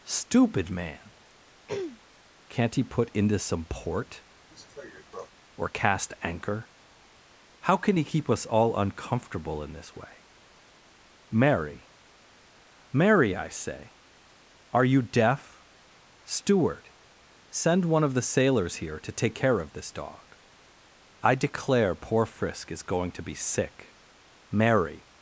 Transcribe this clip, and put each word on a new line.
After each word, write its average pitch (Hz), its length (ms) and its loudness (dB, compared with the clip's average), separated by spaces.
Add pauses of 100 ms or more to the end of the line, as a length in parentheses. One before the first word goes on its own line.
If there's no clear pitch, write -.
Stupid 220 640 2
man! 85 420 -8 (1400)
Can't 117 260 -2
he 135 100 0
put - 280 -2
into 104 260 2
some 85 260 -4
port, - 600 -8 (1300)
or - 100 -4
cast - 460 0 (100)
anchor? 101 480 -6 (880)
How 180 140 2
can 190 220 0
he 151 80 2
keep - 240 -2
us 113 160 2
all 113 320 2
uncomfortable 98 840 -4
in 73 120 -10
this 76 220 -16
way! - 320 -20 (1000)
Mary! 110 600 0 (1040)
Mary, 151 420 4
I 82 140 -8
say! - 440 -12 (760)
are 127 140 4
you 131 180 4
deaf? 120 600 0 (640)
Steward! 160 640 0 (600)
send 175 360 2
one 160 200 4
of 135 80 0
the 127 80 2
sailors 131 560 2
here 78 240 -8
to - 100 -10
take - 240 -2
care 127 240 2
of 78 140 -8
this - 180 -12
dog! - 460 -14 (840)
I 120 140 4
declare 123 580 2
poor 113 320 0
Frisk - 460 -8
is 85 120 -10
going 90 280 -2
to 87 120 -12
be 82 120 -10
sick! - 640 -6 (500)
Mary! 104 580 2 (140)